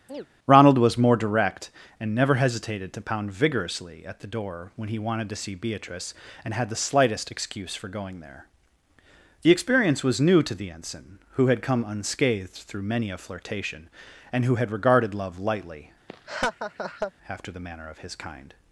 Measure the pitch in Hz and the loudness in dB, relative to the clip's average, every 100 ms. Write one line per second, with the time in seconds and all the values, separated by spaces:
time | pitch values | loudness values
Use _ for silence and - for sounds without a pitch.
0 | _ 277 185 _ - 135 143 127 117 123 | _ -16 -16 _ 8 10 12 10 4 4
1 | 120 117 107 110 95 - - - - _ | 4 4 2 2 0 -2 -20 -20 -20 _
2 | 110 110 135 131 135 113 - 104 92 - | -4 0 2 4 2 -2 -8 -8 -8 -10
3 | - 110 104 95 156 127 85 - 87 82 | -6 -6 -6 0 0 0 -4 -8 -12 -16
4 | 82 - 101 113 101 87 90 - 110 110 | -16 -14 -10 -8 -8 -10 -14 -12 -8 -6
5 | 107 113 104 104 - 92 117 101 - 90 | -4 -4 -4 -8 -10 -8 -6 -8 -10 -12
6 | - - - - - 113 117 113 - 139 | -14 -16 -20 -14 -8 -6 -4 -4 0 4
7 | 127 104 - - - 107 90 - 101 104 | 4 2 -8 -10 -10 -10 -10 -12 -10 -8
8 | 95 90 73 67 - _ _ _ _ _ | -8 -12 -16 -18 -20 _ _ _ _ _
9 | _ _ _ _ 156 175 - 254 196 135 | _ _ _ _ 4 4 4 2 2 2
10 | 135 120 156 180 - 90 98 82 - 80 | 0 2 4 4 4 -6 -10 -12 -14 -14
11 | 71 95 _ - 127 117 - 123 104 104 | -16 -20 _ 2 4 2 0 -2 -2 -6
12 | 98 - 139 107 92 - - 104 101 117 | -8 0 0 0 -6 -16 -12 -8 -4 -2
13 | 107 92 - 90 - 104 - 76 82 - | -4 -8 -12 -14 -8 -8 -8 -10 -20 -20
14 | - - - 123 123 117 120 107 123 127 | -20 -20 -4 -2 2 2 0 2 6 6
15 | 110 101 95 87 104 107 85 78 78 _ | 4 -4 -6 -6 -4 -4 -6 -16 -18 _
16 | _ - - - 247 - 208 - 185 - | _ -20 -14 -6 -6 -6 -14 -10 -12 -8
17 | 202 _ - 95 - 87 87 82 80 80 | -8 _ -14 -12 -10 -12 -12 -12 -14 -14
18 | 90 - 87 71 67 - _ | -16 -14 -14 -14 -20 -20 _